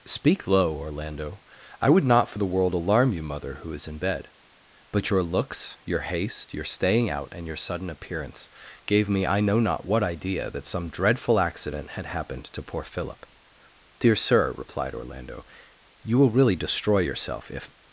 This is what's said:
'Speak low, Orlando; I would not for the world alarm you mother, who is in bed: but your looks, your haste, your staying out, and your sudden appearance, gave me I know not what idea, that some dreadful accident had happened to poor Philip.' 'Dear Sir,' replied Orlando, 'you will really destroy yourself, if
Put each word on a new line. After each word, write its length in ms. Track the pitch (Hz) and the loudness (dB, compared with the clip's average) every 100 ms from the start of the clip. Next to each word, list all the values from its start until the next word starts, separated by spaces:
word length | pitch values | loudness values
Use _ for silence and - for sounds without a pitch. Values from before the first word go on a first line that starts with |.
'Speak 440 | - - 143 196 - | -4 2 2 2 2
low, 280 | 95 87 | 2 2
Orlando; 640 | 76 76 76 78 76 76 98 - - - - | -2 -6 -6 -6 -6 -8 -10 -18 -20 -20 0
I 100 | 143 | 4
would 140 | 180 | 6
not 240 | 135 120 107 | 6 4 4
for 120 | 101 | -2
the 80 | |
world 280 | 98 92 92 | 0 2 2
alarm 380 | 87 87 107 131 | 2 2 4 4
you 100 | 90 | 0
mother, 340 | 76 73 69 67 | -4 -6 -6 -8
who 100 | 82 | -8
is 120 | 76 | -8
in 140 | - 78 | -8 -4
bed: 320 | 92 78 - _ _ _ _ _ _ | -4 -4 -8 _ _ _ _ _ _
but 160 | 104 - | -4 2
your 120 | 98 | 0
looks, 560 | 87 87 135 - - - - | 2 -2 -2 -6 -6 -8 -4
your 140 | 82 | -4
haste, 520 | 85 87 101 - - | -2 -4 -2 -4 -6
your 140 | 78 73 | -6 -4
staying 420 | - 92 113 113 | 0 2 2 2
out, 240 | 73 69 | -4 -6
and 140 | 87 82 | -10 -8
your 100 | 80 | -4
sudden 320 | - 87 92 | -4 -4 -6
appearance, 600 | 92 - 160 143 - - - - - | -10 -8 -8 -8 -12 -16 -18 -20 -14
gave 240 | - 104 101 | 2 2 4
me 180 | 98 80 | 2 2
I 140 | 98 | 2
know 180 | 104 107 | 2 2
not 280 | 107 80 85 | 2 -2 0
what 180 | 110 | 0
idea, 460 | 95 82 92 87 55 | 0 -2 -4 -4 -4
that 180 | - - | -6 -4
some 240 | 90 85 | -4 -4
dreadful 480 | 82 98 127 - 107 | 0 2 2 2 2
accident 520 | 85 - - 73 73 | 2 -2 -6 -6 -8
had 160 | - 90 | -10 -6
happened 400 | 82 80 65 - | -6 -6 -10 -10
to 160 | - | -12
poor 200 | - 80 | -8 -8
Philip.' 420 | 73 - 78 - - _ _ _ - _ _ _ | -6 -8 -8 -10 -20 _ _ _ -20 _ _ _
'Dear 160 | 117 110 | 4 4
Sir,' 380 | - 117 69 64 | 4 4 4 -4
replied 380 | - - 67 58 | -8 -6 -6 -6
Orlando, 500 | 60 65 64 58 - - - _ _ _ | -10 -12 -12 -14 -16 -20 -20 _ _ _
'you 160 | 107 120 | 0 4
will 140 | 135 | 6
really 240 | 113 131 85 | 6 4 4
destroy 420 | 76 - - 101 | 0 0 2 2
yourself, 540 | 78 64 - 57 - | 2 -2 -4 -6 -8
if 180 | - - _ _ | -12 -12 _ _